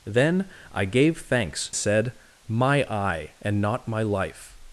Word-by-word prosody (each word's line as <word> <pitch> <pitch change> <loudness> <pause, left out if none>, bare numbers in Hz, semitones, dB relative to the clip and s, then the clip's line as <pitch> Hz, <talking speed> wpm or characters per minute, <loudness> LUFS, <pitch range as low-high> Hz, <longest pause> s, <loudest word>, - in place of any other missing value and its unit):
Then 160 - +2 0.2
I 95 +1 -1
gave 145 +11 +4
thanks 125 -8 -1
said, 110 +3 +2 0.3
"My 130 +4 +3
eye 95 -8 -3
and 105 0 -1
not 105 0 -1
my 110 -1 -2
life!" 100 -3 -4
110 Hz, 140 wpm, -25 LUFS, 100-135 Hz, 0.3 s, gave